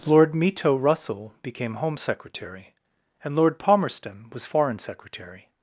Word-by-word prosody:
Lord 155 +1 +7
Mito 165 -3 +2
Russell 130 -8 -1
became 120 -2 -7
Home 160 +5 -3
Secretary, 95 -8 -7 0.5
and 145 -1 -6
Lord 160 0 +3
Palmerston 140 - +1
was 125 - -8
Foreign 145 -8 0
Secretary. - - -11
150 Hz, 130 wpm, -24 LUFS, 115-160 Hz, 0.5 s, Lord